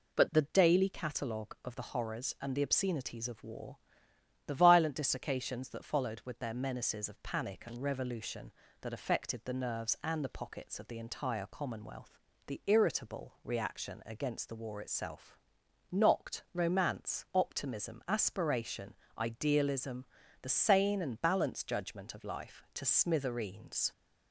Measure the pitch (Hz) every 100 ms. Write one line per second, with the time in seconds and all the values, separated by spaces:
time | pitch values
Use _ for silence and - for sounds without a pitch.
0 | _ - 147 156 143 196 170 180 190 -
1 | 156 - 131 110 107 - - 113 - 131
2 | 113 110 135 - 139 131 139 - 190 160
3 | - 117 117 113 113 117 107 131 _ _
4 | _ _ _ _ - 135 175 175 160 131
5 | - 131 - 131 - 120 131 - - 147
6 | 127 113 - 117 117 120 135 127 117 107
7 | 107 101 - 165 117 92 - 120 139 131
8 | 127 117 - 107 110 _ - _ 123 117
9 | - 180 - 123 - 131 123 113 113 -
10 | 160 160 139 - 120 - - - - 113
11 | 113 - 135 110 98 - 139 110 107 -
12 | 113 _ _ _ - - - 220 202 -
13 | 110 113 120 _ - 120 107 - - 98
14 | - 110 131 117 - 110 113 104 - -
15 | 95 78 - - _ _ _ _ _ 185
16 | 208 - - - _ 175 170 185 165 101
17 | - - - 185 - - 139 110 107 107
18 | - 214 - - 160 127 113 - 98 -
19 | _ - 117 113 151 147 143 139 139 123
20 | 135 - - - - - - 196 202 202
21 | 156 113 165 190 147 - - 113 95 101
22 | 98 107 104 80 80 - - - 135 -
23 | 175 160 131 120 104 101 - - - _
24 | _ _ _